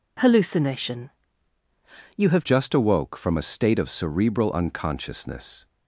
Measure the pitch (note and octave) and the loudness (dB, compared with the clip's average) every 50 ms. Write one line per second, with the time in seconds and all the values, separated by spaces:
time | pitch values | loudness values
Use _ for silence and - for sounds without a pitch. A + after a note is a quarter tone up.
0 | _ _ _ - - B3+ A#3 A3+ F#3 - - F3 D3 C#3 C3 - - - B2 A#2+ | _ _ _ 2 4 6 6 6 4 2 0 0 0 0 -2 -6 -8 -8 -8 -10
1 | B2 C#3 _ _ _ _ _ _ _ _ _ _ _ _ _ _ _ _ - - | -12 -16 _ _ _ _ _ _ _ _ _ _ _ _ _ _ _ _ -20 -20
2 | - _ _ - G3+ F3+ E3 F3+ - - B2+ C3 C3+ - - C#3+ A2+ G#2 G2+ D#2+ | -20 _ _ 0 2 2 2 2 2 2 2 2 2 2 0 2 4 4 2 2
3 | C2+ - - - - F2+ E2+ D#2 D2+ - - - - A2 A2+ G#2+ D#2 C2+ - - | 0 -4 -10 -6 -2 -2 -2 0 -2 -6 -4 0 2 2 2 2 0 -4 -4 -6
4 | F#2 D#2+ D2 F2+ G#2+ A#2 G#2 B2 G#2+ G#2+ - E2+ F2 E2 - - - D#2+ D2 C2+ | -6 -2 0 0 0 0 0 0 -2 -2 0 -2 -2 -2 -4 -4 -4 -4 -4 -6
5 | - - - - - - - - - - - - _ _ _ _ _ | -8 -12 -12 -12 -10 -10 -12 -12 -14 -16 -18 -20 _ _ _ _ _